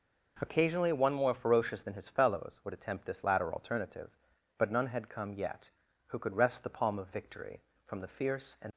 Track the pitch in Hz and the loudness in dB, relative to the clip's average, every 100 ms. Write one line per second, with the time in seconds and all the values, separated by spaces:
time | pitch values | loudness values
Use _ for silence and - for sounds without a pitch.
0 | _ _ _ - - - 160 175 175 143 | _ _ _ -10 -2 2 2 2 0 4
1 | 135 143 135 123 117 117 113 107 - 98 | 2 4 2 2 6 6 4 -6 -8 -10
2 | - - 127 92 - - 98 92 - 95 | -4 4 4 2 -8 -10 -10 -8 -8 -6
3 | - - 98 95 85 - - 117 95 87 | -6 -4 2 4 2 -2 -4 -4 -4 -8
4 | 82 _ _ _ _ _ 107 117 131 120 | -14 _ _ _ _ _ 2 2 0 -4
5 | 107 - 101 98 90 - - _ _ _ | -6 -8 -6 -4 -6 -6 -16 _ _ _
6 | _ 120 107 98 123 - - - 113 101 | _ -6 -4 4 2 2 -10 -2 -2 -2
7 | 92 104 - - 50 - _ _ _ 101 | -6 -10 -10 -14 -12 -14 _ _ _ -10
8 | 95 - 135 135 - - 107 | -10 -6 -4 -4 -8 -12 -12